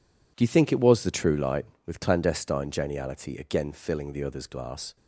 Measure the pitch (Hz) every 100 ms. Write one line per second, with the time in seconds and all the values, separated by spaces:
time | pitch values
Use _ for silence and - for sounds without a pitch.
0 | _ _ _ - 117 170 147 135 123 120
1 | 92 - 85 76 65 71 - _ - 82
2 | - 87 85 76 - 69 71 73 71 71
3 | 67 69 - 64 - 82 73 69 - 78
4 | 71 71 69 67 65 65 60 65 - _